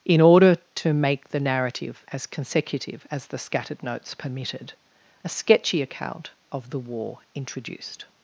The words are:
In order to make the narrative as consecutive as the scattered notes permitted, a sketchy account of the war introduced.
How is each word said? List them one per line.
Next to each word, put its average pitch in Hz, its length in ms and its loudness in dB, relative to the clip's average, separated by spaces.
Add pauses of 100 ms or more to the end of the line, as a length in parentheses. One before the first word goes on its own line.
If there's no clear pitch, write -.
In 165 140 6
order 175 380 10 (180)
to 160 180 0
make 143 360 0
the 147 100 -4
narrative 131 720 -4
as - 160 -10
consecutive - 880 -6
as 143 160 -8
the 127 100 -8
scattered - 460 -8
notes 120 300 -10
permitted, 131 580 -10 (540)
a - 20 -6
sketchy - 540 0
account - 480 -8 (240)
of 127 160 -8
the 135 100 -6
war 117 380 -8 (160)
introduced. - 720 -12 (180)